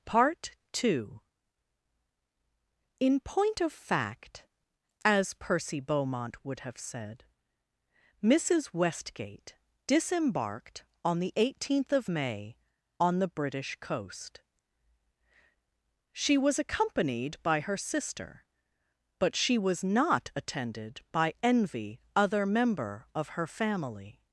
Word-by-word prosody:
PART 295 - +3 0.2
two - - 0 1.8
In 265 +1 +4
point 405 +5 0
of 330 -2 +1
fact, - - -4 0.6
as 200 -3 +5
Percy 170 -4 -2
Beaumont 130 -4 -3
would 135 -1 -8
have 125 -3 -11
said, 115 -1 -10 1.0
Missus 300 - +4
Westgate 170 -1 -4 0.3
disembarked 285 - 0 0.2
on 170 0 +2
the 185 +1 -2
eighteenth 275 +4 +1
of 260 -7 +2
May 120 - -4 0.4
on 175 +1 +4
the 195 - +2
British 140 -5 -5
coast. 130 - -8 1.7
She 290 -3 +4
was 280 0 +3
accompanied 150 - -1
by 160 -2 +3
her 200 +6 -3
sister, 300 +8 -5 0.7
but - - +2
she 245 -2 +4
was 190 -4 0
not 230 - +3
attended 115 -6 -6
by 160 -1 +2
envy 150 - +2 0.2
other 205 0 +4
member 200 - 0
of 155 -1 -4
her 170 - -3
family. 130 - -4
180 Hz, 105 wpm, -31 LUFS, -, 1.8 s, as